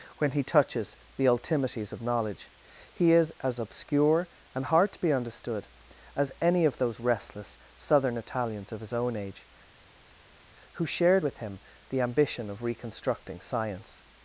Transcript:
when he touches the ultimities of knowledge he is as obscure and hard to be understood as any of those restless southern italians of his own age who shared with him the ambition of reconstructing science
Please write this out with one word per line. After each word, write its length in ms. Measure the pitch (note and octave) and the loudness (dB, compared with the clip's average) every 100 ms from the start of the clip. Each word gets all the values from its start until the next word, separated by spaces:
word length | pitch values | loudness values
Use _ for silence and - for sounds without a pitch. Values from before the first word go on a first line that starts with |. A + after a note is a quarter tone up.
| - - | -20 -4
when 140 | D3 | -2
he 100 | C#3 | 0
touches 560 | C3 D#3 - B2 G#2 - - - | 4 4 4 -2 -4 -10 -14 2
the 100 | C3 | 4
ultimities 640 | A#2+ - D3+ C3 A#2 G#2 | 4 2 0 0 -4 -6
of 80 | G#2 | -4
knowledge 500 | A#2 A#2+ G#2+ G2 - - - - - | -2 0 -2 -6 -14 -20 -20 -20 -20
he 220 | - E3+ | 0 4
is 220 | E3 D#3+ - | 6 4 -2
as 180 | C3+ B2 | -4 -2
obscure 680 | A2 - - C#3+ D3 D#3+ F3+ - - | -4 -4 0 4 4 4 -2 -14 -10
and 100 | C3 | -8
hard 260 | C3+ D#3+ G3+ | 2 2 2
to 80 | - | 0
be 120 | E3+ | 0
understood 540 | C3+ A#2 - - A2 - - - - - | 0 -2 -8 -4 -6 -6 -20 -20 -20 -10
as 180 | - C#3+ - | -4 -4 0
any 240 | E3+ F3 | 2 4
of 120 | D#3 - | 2 2
those 220 | B2 A2+ | -4 0
restless 600 | A#2+ A2+ - G#2 G#2 - - - | 0 0 -2 -6 -8 -8 -14 -8
southern 400 | - D3 C3 A#2+ | 2 2 2 -4
italians 540 | - C3 A#2+ G#2+ G2 | -4 -4 -2 -4 -8
of 80 | G#2+ | -8
his 140 | A2 | -6
own 220 | A#2 B2 | -2 -2
age 320 | A2 G2 G2 - - - - - - - - - - - - - | -4 -8 -12 -20 -20 -20 -20 -20 -20 -20 -20 -20 -20 -20 -20 -20
who 120 | - E3 | -6 -2
shared 400 | - F3 F#3+ | 2 4 4
with 140 | D3+ - | 2 -4
him 240 | G#2+ G2 - - - | -10 -10 -16 -20 -6
the 100 | C3 | -2
ambition 480 | B2 B2 C#3+ - G#2+ | 0 2 2 0 -6
of 120 | G2+ | -4
reconstructing 800 | A#2+ A#2+ A#2 - - A2+ - F2 | -4 -4 -8 -4 -4 -4 -6 -8
science 640 | - A#2+ A2 F#2+ - - - - | -4 -2 -4 -6 -10 -14 -16 -20